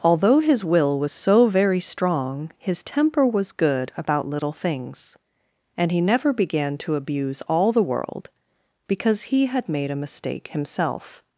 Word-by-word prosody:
Although 185 - +5
his 300 -8 +3
will 160 -5 +3
was 145 +1 -2
so 220 +9 +5
very 190 -2 +2
strong, 155 -5 -3
his 180 -2 -4
temper 295 -2 +2
was 205 -5 0
good 135 -5 0
about 150 -2 -1
little 145 +1 -4
things, 150 -7 -7 0.6
and 175 -1 +1
he 175 -1 +1
never 245 - +2
began 155 - -1
to 155 -2 -3
abuse 140 -1 -4
all 185 +8 +2
the 230 -2 +4
world - - -5 0.6
because 210 +2 0
he 270 0 +2
had 255 -1 -3
made 145 -3 -3
a 140 - -4
mistake 145 0 -7
himself. 145 -3 -4
170 Hz, 160 wpm, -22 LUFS, 145-215 Hz, 0.6 s, Although